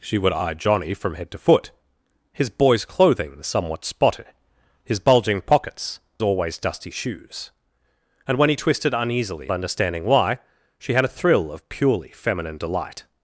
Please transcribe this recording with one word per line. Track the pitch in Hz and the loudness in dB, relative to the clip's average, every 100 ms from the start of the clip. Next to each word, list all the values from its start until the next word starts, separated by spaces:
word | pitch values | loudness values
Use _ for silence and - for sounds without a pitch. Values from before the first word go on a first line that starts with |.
She | - 107 | -2 0
would | 92 | 0
eye | 80 87 | 0 -4
Johnny | 78 104 104 78 | -2 0 0 0
from | 98 95 | -6 -6
head | 85 85 | -8 -12
to | - | -4
foot, | - 160 - _ _ _ _ _ _ | 4 4 2 _ _ _ _ _ _
his | - 127 | -6 -6
boy's | - 139 113 | 2 4 4
clothing | - - 185 123 76 69 | 0 4 4 4 -4 -8
somewhat | - 107 85 80 | -4 -4 -4 -6
spotted, | - - 131 - - _ _ _ _ _ | -8 2 0 0 -18 _ _ _ _ _
his | - 104 | -4 0
bulging | - 123 107 101 | 4 4 4 -4
pockets, | - 147 - - - - _ _ | 2 2 2 -10 -12 -12 _ _
always | 107 95 85 - | 0 0 -2 -4
dusty | 92 - 92 | -6 -6 -12
shoes, | - 131 92 - - - _ _ _ _ _ _ _ - | -8 -8 -10 -12 -14 -14 _ _ _ _ _ _ _ -4
and | 131 | 2
when | 147 | 2
he | 143 | 2
twisted | - 139 147 | 0 0 -2
uneasily, | 120 117 120 107 80 67 | -2 -2 -2 -4 -6 -6
understanding | 90 90 - 92 85 90 | -4 -4 -2 -2 -2 2
why, | 131 92 127 _ _ _ _ | 4 4 -2 _ _ _ _
she | - | -2
had | 123 131 | 0 0
a | |
thrill | - 180 127 78 | 0 2 2 0
of | 78 _ | -10 _
purely | - 139 104 76 | 0 2 2 -4
feminine | - - 92 80 78 | -6 -4 -4 -6 -6
delight. | 82 90 76 - - _ | -4 -4 -4 -12 -20 _